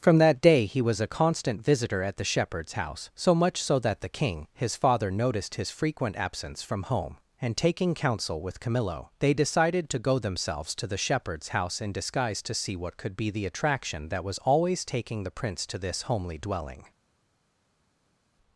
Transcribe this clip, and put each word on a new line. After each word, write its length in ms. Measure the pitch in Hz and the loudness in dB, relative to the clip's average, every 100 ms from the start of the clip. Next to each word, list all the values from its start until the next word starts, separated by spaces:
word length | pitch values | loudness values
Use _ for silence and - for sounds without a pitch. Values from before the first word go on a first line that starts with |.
From 160 | - 165 | 8 8
that 240 | 160 127 | 8 8
day 240 | 170 147 | 6 6
he 160 | 104 135 | 4 0
was 180 | 117 104 | 0 0
a 60 | |
constant 560 | 107 - 160 160 147 104 | -2 2 0 2 -4 -2
visitor 400 | 127 135 117 98 | 2 2 2 -2
at 160 | 95 - | -2 -4
the 60 | |
shepherd's 500 | 101 135 107 82 78 | -2 0 -2 -4 -6
house, 380 | - 78 - - | -6 -6 -8 -14
so 220 | - - | 0 4
much 260 | 170 175 - | 6 4 0
so 160 | - 139 | 0 2
that 240 | 117 98 | 2 -2
the 80 | 95 | -6
King, 380 | - 143 80 76 | -2 -2 -2 -10
his 240 | - 120 | -6 -4
father, 360 | - 139 120 104 | 2 4 4 2
noticed 440 | 95 127 110 - | 0 0 0 -4
his 140 | - 98 | -6 -6
frequent 460 | - 156 - 117 | -2 -2 0 -4
absence 480 | 92 92 - 76 69 | -2 -4 -4 -10 -10
from 200 | - 104 | -6 -6
home, 340 | 92 120 71 71 _ _ | -2 -2 -2 -12 _ _
and 160 | 123 | -4
taking 380 | 110 170 170 180 | 2 0 2 0
counsel 480 | 156 139 104 - 80 | 2 0 0 -4 -4
with 180 | 90 - | -6 -6
Camillo, 520 | 123 117 101 76 - _ | -2 0 0 -4 -12 _
they 160 | 143 | 2
decided 560 | 147 143 175 165 180 160 | 2 2 4 4 2 -2
to 80 | 131 | -2
go 180 | 131 131 | 0 0
themselves 560 | 107 90 - 73 80 | 0 -4 -4 -6 -6
to 140 | - 101 | -8 -6
the 100 | 98 | -4
shepherd's 520 | - 135 - 80 - | 0 0 -2 -8 -4
house 320 | 104 90 - | -2 -2 -4
in 100 | 104 | -4
disguise 500 | 95 - 139 120 98 | -4 -4 -2 -2 -4
to 140 | - | -4
see 200 | 110 - | -6 -4
what 220 | 92 87 - | -6 -6 -6
could 180 | 113 | -8
be 140 | 95 110 | -4 -4
the 160 | 104 | -2
attraction 640 | 95 - 151 135 - 78 78 | -4 0 0 0 -4 -8 -4
that 140 | 92 | -4
was 160 | 92 95 | -4 -4
always 460 | - 147 175 180 | 2 4 4 -2
taking 360 | - 123 - 110 | -2 -6 -4 -6
the 80 | 92 | -6
Prince 380 | - 117 87 - | -4 -6 -6 -8
to 100 | 98 | -6
this 240 | 92 - | -4 -4
homely 380 | - 113 87 78 | -2 -2 -2 -6
dwelling. 460 | 101 92 71 65 - _ _ _ _ _ _ _ _ _ _ _ _ _ _ _ _ | -4 -4 -6 -12 -18 _ _ _ _ _ _ _ _ _ _ _ _ _ _ _ _